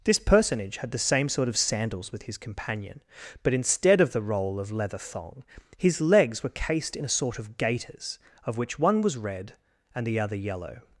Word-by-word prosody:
This 215 -2 +5
personage 140 - +3
had 130 - -8
the - - -4
same 135 +6 +3
sort 135 -2 0
of 120 - -3
sandals 110 -3 0
with 105 - -11
his 115 -3 -9
companion, 110 +3 -8 0.4
but 145 -3 +2
instead 185 +10 +5
of 150 -8 +4
the 115 - -1
roll 100 -2 -3
of 100 +1 -7
leather 105 -2 -4
thong, - - -12 0.3
his 180 -3 +2
legs 155 - +5
were - - -4
cased 160 -1 -3
in - - -6
a - - -7
sort 120 - 0
of 110 0 -12
gaiters, 115 +1 -3 0.3
of 120 - -5
which 120 +4 -4
one 200 +7 +4
was 205 -11 0
red 105 0 -8 0.4
and 120 -2 -5
the 115 -1 0
other 105 -1 -3
yellow. 100 -3 -8
115 Hz, 200 wpm, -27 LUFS, 105-145 Hz, 0.4 s, This